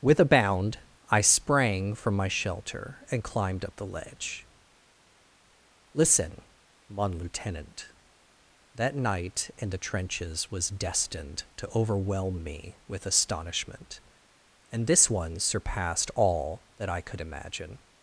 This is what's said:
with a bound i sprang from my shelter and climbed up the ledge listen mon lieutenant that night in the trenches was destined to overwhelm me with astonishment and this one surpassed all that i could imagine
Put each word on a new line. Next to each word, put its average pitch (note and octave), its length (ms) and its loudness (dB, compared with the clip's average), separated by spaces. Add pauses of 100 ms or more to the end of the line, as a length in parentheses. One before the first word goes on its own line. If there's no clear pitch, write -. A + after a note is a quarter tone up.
with C#3+ 160 6
a F#3 60 10
bound G#2 540 4 (300)
i G#2+ 120 6
sprang G#2 720 4
from A2 220 0
my G2 120 2
shelter - 840 -6
and A#2+ 120 -2
climbed F#2+ 400 -2
up G2 140 -10
the - 100 -8
ledge - 640 -10 (1500)
listen C#3+ 500 4 (440)
mon G2 320 -2
lieutenant E2 720 -8 (840)
that B2+ 200 0
night G2 640 -2
in G#2 120 -4
the F#2+ 60 -4
trenches F2 760 -4
was F2+ 160 -2
destined E2+ 760 -4 (140)
to - 180 -10
overwhelm F#2+ 720 0
me - 420 -10
with - 200 -8
astonishment - 920 -4 (720)
and A#2 160 -2
this E3 240 6
one E2 300 -2
surpassed - 720 -2
all E2+ 480 2 (140)
that G2+ 120 -6
i F2 120 -2
could - 200 -10
imagine D#2+ 580 -10 (240)